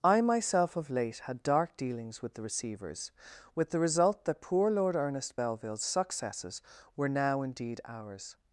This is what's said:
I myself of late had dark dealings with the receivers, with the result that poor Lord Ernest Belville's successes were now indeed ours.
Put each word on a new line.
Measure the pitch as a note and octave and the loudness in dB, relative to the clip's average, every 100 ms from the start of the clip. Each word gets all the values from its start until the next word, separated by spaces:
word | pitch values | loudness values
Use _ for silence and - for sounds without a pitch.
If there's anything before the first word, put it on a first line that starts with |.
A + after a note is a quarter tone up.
I | F3+ G#3+ | 6 6
myself | A#3 A#3 - F#3 F3 | 6 2 2 2 2
of | F3 D3 | 0 -2
late | B2+ A#2 - | 0 0 -4
had | - B2+ | -8 -4
dark | - C#3+ E3+ - | 2 4 2 -4
dealings | B2+ A#2+ A2+ A2 | -6 -4 -8 -8
with | A#2 | -10
the | - | -6
receivers, | A2 - A#2 G#2 F#2 D2+ - _ - - - | -6 -4 -4 -6 -8 -8 -12 _ -20 -20 -8
with | - D#3+ | -4 0
the | E3+ | 2
result | E3 D#3+ F3+ G3+ | 2 6 4 4
that | - D3+ | -4 -4
poor | - F3+ G#3 | 0 2 4
Lord | G#3 F#3+ | 4 2
Ernest | E3+ C#3+ C#3 - | 0 -2 -2 -6
Belville's | - A#2+ A2+ A2+ G#2+ | -2 -2 -2 -6 -6
successes | - F#3 F#3 - A2+ - F2+ - - - - | -2 0 -2 -4 -6 -8 -10 -12 -16 -20 -16
were | - C#3 | -2 0
now | C#3 C#3 C#3 | 2 2 0
indeed | C3+ B2 A#2+ A#2 | -2 -6 -6 -6
ours. | - A#2 G#2+ G2 - - _ | -10 -12 -12 -12 -14 -18 _